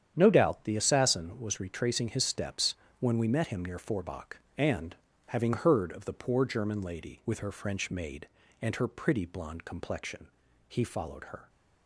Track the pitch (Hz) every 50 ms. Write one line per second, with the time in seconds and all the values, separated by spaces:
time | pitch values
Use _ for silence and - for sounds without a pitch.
0 | _ _ _ 147 180 220 170 143 107 80 - - _ 110 107 107 - - 147 135
1 | 131 127 - 90 82 82 101 127 120 104 - - 98 92 - - 123 120 120 -
2 | 120 107 - 131 - - - - 78 69 - - - - - _ _ _ _ _
3 | - 123 117 113 113 110 120 156 170 - 110 92 87 90 87 87 - - 113 98
4 | 87 - 69 64 - _ - - _ _ _ - 139 156 117 80 82 82 - _
5 | _ _ _ _ _ - - 120 120 117 117 - - 170 151 113 90 82 - -
6 | - - - _ - - 123 127 135 131 - 117 104 104 107 104 95 90 85 80
7 | - - - - _ - 110 - - 101 - - - 104 101 95 - - 98 90
8 | 85 76 65 - - _ _ _ _ _ - _ - 113 - - 131 117 - -
9 | - - 151 110 87 82 - 95 82 76 82 85 - - - 82 - - 92 -
10 | - - - - 80 - _ _ _ _ _ _ _ _ - 127 117 - - 104
11 | 85 71 71 - - - - - - _ _ _ _ _ _ _ _